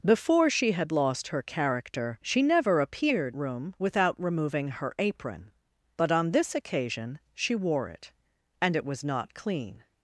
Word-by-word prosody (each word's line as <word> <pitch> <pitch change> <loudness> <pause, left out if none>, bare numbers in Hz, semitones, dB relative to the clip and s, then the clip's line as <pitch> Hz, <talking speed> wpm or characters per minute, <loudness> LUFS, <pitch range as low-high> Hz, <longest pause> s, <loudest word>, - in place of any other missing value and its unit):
Before 320 - +5
she 250 -5 +3
had 165 -5 -2
lost 135 -4 +1
her 145 -5 -4
character 125 -5 -3
she 255 - +2
never 285 - +5
appeared 145 - 0
room 140 +5 -6
without 190 -3 +2
removing 155 -5 -2
her 135 - -6
apron, 130 - -4 0.4
but 165 0 +2
on 165 0 +3
this 325 0 +2
occasion 125 - -4
she 245 - 0
wore 160 - -1
it, 80 -1 -17 0.5
and 180 -2 +3
it 155 - 0
was 140 -1 -6
not 140 -3 -4
clean. 120 - -6
155 Hz, 155 wpm, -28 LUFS, 130-195 Hz, 0.5 s, Before